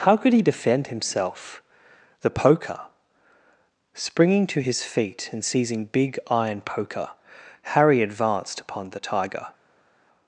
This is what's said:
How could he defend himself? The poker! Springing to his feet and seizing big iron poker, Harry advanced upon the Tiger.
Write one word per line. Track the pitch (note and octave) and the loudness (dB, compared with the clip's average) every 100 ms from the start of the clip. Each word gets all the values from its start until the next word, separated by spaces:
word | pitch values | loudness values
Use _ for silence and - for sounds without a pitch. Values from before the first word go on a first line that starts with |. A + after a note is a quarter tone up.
How | F#3+ G#3+ | 4 4
could | C4 | 4
he | A#3 | 4
defend | E3 - B2 C3 C3+ | 4 0 0 0 -2
himself? | A#2 - G#2+ F#2 - - - _ _ _ _ _ _ | -8 -4 -4 -4 -6 -18 -20 _ _ _ _ _ _
The | A#2 | -4
poker! | - C3 D#3+ - - - _ _ _ _ _ _ _ _ _ _ | 2 4 4 0 -12 -14 _ _ _ _ _ _ _ _ _ _
Springing | - - - E3+ G3+ G3 | -14 -6 2 4 4 2
to | D3+ | 0
his | B2+ A#2+ | -2 -4
feet | - - G#2 - - | -2 -2 -2 -6 -10
and | A2+ | -8
seizing | - C3 A#2 A2+ | -2 -2 0 -4
big | G#2+ C3 C3+ - - | -2 0 0 -4 -2
iron | A#2+ A2 G2+ | 0 0 -4
poker, | - - G#2 - D#2+ - _ - - - | -6 -6 -6 -8 -10 -12 _ -20 -20 -18
Harry | - D3+ D3+ C3 | 0 4 6 4
advanced | G#2 G#2 A2 G2+ - - | 2 0 0 0 -6 -12
upon | - G#2+ F#2+ | -10 -10 -10
the | G2 | -12
Tiger. | - G#2 F#2+ - - _ _ _ _ _ _ _ | -4 -4 -4 -8 -12 _ _ _ _ _ _ _